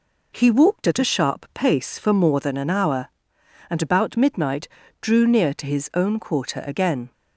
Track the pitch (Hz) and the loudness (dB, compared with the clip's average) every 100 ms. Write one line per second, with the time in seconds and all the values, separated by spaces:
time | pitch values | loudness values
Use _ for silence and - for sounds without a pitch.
0 | _ _ _ - 247 226 339 - - 165 | _ _ _ 2 2 6 4 4 -2 0
1 | 262 - 143 - - - 262 143 - - | -2 0 0 -2 -14 -2 0 0 -2 -4
2 | 214 202 170 143 143 135 139 196 180 131 | 0 2 2 2 -2 -4 -2 -2 0 -2
3 | 127 _ _ _ _ - - 165 160 185 | -6 _ _ _ _ -20 -8 -6 0 0
4 | 214 - 285 - 143 143 - - - _ | 0 0 0 0 -4 -4 -8 -20 -20 _
5 | - 226 233 240 156 135 139 143 - 180 | 0 2 4 4 2 -2 -4 -4 -4 -2
6 | 190 220 - 151 123 131 143 139 185 135 | -2 -4 -4 -4 -4 -10 -8 -2 -2 -2
7 | 120 _ _ | -8 _ _